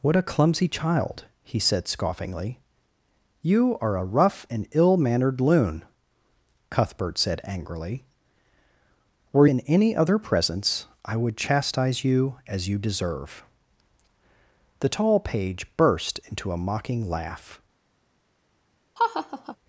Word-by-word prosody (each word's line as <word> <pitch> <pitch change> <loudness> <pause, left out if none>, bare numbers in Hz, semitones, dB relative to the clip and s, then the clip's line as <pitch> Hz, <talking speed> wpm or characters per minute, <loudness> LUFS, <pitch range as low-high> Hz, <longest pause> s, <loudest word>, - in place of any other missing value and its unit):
"What 145 +4 +2
a 185 - +4
clumsy 165 +2 +2
child!" 160 +1 -2 0.2
he - - -5
said - - +3
scoffingly. 95 +5 -4 0.9
"You 230 +8 +3
are 110 -4 -1
a 90 - -3
rough 145 - +2
and 110 -3 -6
ill 175 +4 +5
mannered 130 -2 +1
loon," 130 - +2 0.9
Cuthbert - - -1
said - - +3
angrily. 95 +5 -9 1.3
"Were 140 +1 +8
in 140 -4 +5
any 210 +8 +4
other 180 +6 +3
presence 95 - 0 0.2
I 110 - -5
would 115 -1 -2
chastise 130 -2 0
you 130 0 +1
as 95 -2 -4
you 100 0 -2
deserve." 95 -5 -4 1.4
The 135 - +2
tall 210 +4 +3
page 95 - -5
burst - - +3
into 95 - -7
a 85 - -4
mocking 105 +5 -4
laugh. 80 0 -9
125 Hz, 115 wpm, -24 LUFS, 95-155 Hz, 1.4 s, Were